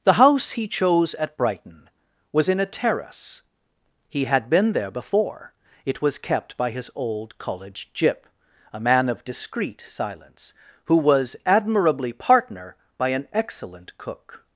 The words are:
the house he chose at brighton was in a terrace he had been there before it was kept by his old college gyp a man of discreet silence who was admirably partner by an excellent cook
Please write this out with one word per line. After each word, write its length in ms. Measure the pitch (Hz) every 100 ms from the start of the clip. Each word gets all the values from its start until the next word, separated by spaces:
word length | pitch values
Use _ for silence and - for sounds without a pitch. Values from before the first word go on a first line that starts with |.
the 100 | -
house 380 | 180 269 285 -
he 160 | - 220
chose 460 | - 185 170 170
at 220 | - 156 -
brighton 500 | 120 98 - 82 _ _ _ _ _
was 160 | 151 165
in 100 | 185
a 60 |
terrace 800 | 196 - 240 135 69 - - - _ _ _ _ _ _ _
he 160 | 147
had 240 | 127 135 117
been 220 | 165 220
there 180 | 160 98
before 640 | 123 - 202 165 - - _ _ _
it 160 | - 131
was 160 | 147 -
kept 400 | - 131 - -
by 140 | 123
his 180 | 120 117
old 420 | - 120 107 110 -
college 540 | - 92 98 98 -
gyp 320 | - 156 - _ _ _ _ _
a 60 | 110
man 300 | 117 127 131
of 140 | 117
discreet 600 | - 120 - 240 160 101
silence 720 | - - 107 87 71 - - - - _
who 120 | - 165
was 380 | 147 139 123 -
admirably 680 | - 202 208 214 170 135 123
partner 600 | - - 254 - 92 92 _ _ _
by 120 | 127
an 180 | 131 143
excellent 640 | 214 220 - 95 90 90 -
cook 440 | - - - - _